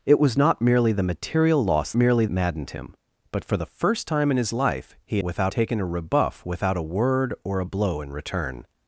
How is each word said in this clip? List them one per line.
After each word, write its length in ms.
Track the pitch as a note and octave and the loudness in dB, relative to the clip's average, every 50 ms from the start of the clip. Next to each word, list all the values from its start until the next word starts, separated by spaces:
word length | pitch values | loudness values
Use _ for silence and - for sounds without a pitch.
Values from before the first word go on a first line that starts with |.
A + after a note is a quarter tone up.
| _ | _
It 140 | B2+ - - | 4 4 6
was 180 | D3 C3+ A2+ | 4 2 4
not 240 | C3 C#3 D#3+ - - | 4 2 2 2 2
merely 300 | A2+ B2 B2 B2 A#2+ A2+ G#2+ | 2 2 4 4 4 2 2
the 100 | G2+ F#2+ | 2 0
material 600 | F2+ E2+ _ - - - D#3+ D#3+ D#3+ D#3+ D3 A2+ | -2 -2 _ -8 -2 0 2 2 4 2 2 2
loss 300 | F2+ D#2+ D2+ D2+ - - | 2 2 0 0 0 0
merely 300 | A#2 A#2+ B2 B2 A#2 A2+ G#2 | 2 4 4 4 4 2 2
maddened 400 | F2 F#2 F2+ F2 D2+ D#2 C#2+ - | 0 0 0 0 -2 -4 -8 -8
him. 240 | - - C2 - - _ _ _ _ _ _ _ | -8 -12 -12 -12 -16 _ _ _ _ _ _ _
But 120 | - G2+ - | -6 -6 -2
for 140 | - G#2 | -2 -2
the 80 | F2 E2+ | -2 -2
first 400 | - _ _ - F#3 A#3 - - | -6 _ _ 0 0 0 -2 -4
time 240 | - D#3+ D3 D3 C#3+ | -4 -2 0 2 2
in 80 | C3+ | 2
his 140 | B2+ A#2+ - | 2 0 -2
life 440 | A2+ A#2+ C#3 A#2 D2 C2 - _ - - _ | -2 0 0 0 -2 -2 -8 _ -20 -20 _
he 160 | _ A2+ G2+ | _ -2 0
without 300 | F#2 F2 E2+ - F#2+ F#2+ | 0 -2 -2 0 -2 0
taken 300 | - - A#2 - A#2+ G#2+ | 0 0 0 0 0 -2
a 40 | F#2+ | -2
rebuff 640 | F2 E2+ F2 E2 E2 C#3 D3 - B1+ - - - | -2 -4 -6 -4 0 0 0 0 0 -2 -8 -8
without 300 | F2+ F2 - G#2 F#2+ F#2+ | -8 -6 -2 -2 -2 0
a 60 | F2+ | -2
word 520 | D#2+ D#2 E2+ G2 A#2+ C3 C3 C3 C3+ B2 A2+ _ | -4 -4 -2 -2 0 0 0 0 -2 -4 -6 _
or 160 | _ G2 G2 F#2+ | _ -4 -2 -2
a 60 | F#2 | -2
blow 380 | E2 - G2 G#2 F#2+ E2 D2+ | -2 -2 -2 0 0 -2 -4
in 100 | D2 C#2 | -6 -6
return. 540 | C#2+ D2 - - - F2+ D#2 C2 B1+ A#1+ A1 _ _ _ _ | -8 -8 -8 -4 -4 -4 -4 -4 -6 -10 -14 _ _ _ _